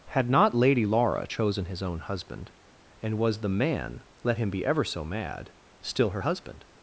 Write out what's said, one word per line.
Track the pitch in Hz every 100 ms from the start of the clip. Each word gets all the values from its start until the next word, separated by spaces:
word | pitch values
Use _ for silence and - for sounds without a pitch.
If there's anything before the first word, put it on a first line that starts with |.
| -
Had | 131 120
not | 139 214
Lady | 117 127 131
Laura | 107 113 117 65
chosen | - - 107 101
his | 85 92
own | 95 85
husband; | - 95 - 53 - - - - - -
and | 110 107
was | 113 107
the | 104
man, | 98 147 110 58 62 - -
let | 120 107
him | 104
be | 92
ever | 107 156
so | 117 87
mad, | 78 104 85 - - - - -
still | - - 110
her | 98
husband? | 113 175 - - - -